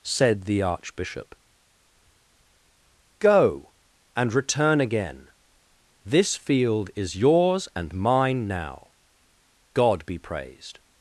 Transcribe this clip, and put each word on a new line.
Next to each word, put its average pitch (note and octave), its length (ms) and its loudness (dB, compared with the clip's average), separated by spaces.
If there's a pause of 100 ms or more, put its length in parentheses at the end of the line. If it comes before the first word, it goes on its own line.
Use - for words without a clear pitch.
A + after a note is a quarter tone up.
Said G#2+ 420 0
the G2+ 160 -2
Archbishop: - 720 -8 (1800)
"Go, D3 500 4 (460)
and A#2+ 180 0
return C#3+ 480 2
again. G2 460 -4 (800)
This D#3 300 0
field A#2 600 0
is F#2+ 200 -6
yours F3 580 2
and E2+ 200 -6
mine B2+ 540 0
now; E2+ 420 -8 (840)
God A2+ 340 0
be F2 120 -8
praised!" - 600 -14 (220)